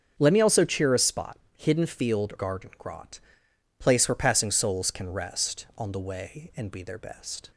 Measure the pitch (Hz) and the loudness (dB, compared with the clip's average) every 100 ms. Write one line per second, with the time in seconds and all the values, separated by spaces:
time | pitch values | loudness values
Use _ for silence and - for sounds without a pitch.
0 | _ _ 147 208 214 202 170 - 143 123 | _ _ 6 6 6 4 2 2 4 4
1 | - - - - _ _ - 156 165 - | 2 -2 -10 -14 _ _ 0 2 0 -2
2 | 120 107 104 - 95 95 113 - - 82 | 0 0 -2 -4 -6 -6 -10 -14 -12 -12
3 | - - _ _ _ _ _ _ 143 123 | -16 -20 _ _ _ _ _ _ 2 4
4 | - - 139 110 107 - 110 92 90 - | 2 2 2 2 0 0 0 -2 -4 -6
5 | 92 92 87 - - - - - 107 98 | -8 -6 -6 -6 -6 -6 -16 -10 -8 -6
6 | 92 92 92 151 170 - 104 95 92 98 | -8 -8 -10 -14 -16 -10 -10 -10 -12 -12
7 | - - - - - | -14 -14 -14 -14 -14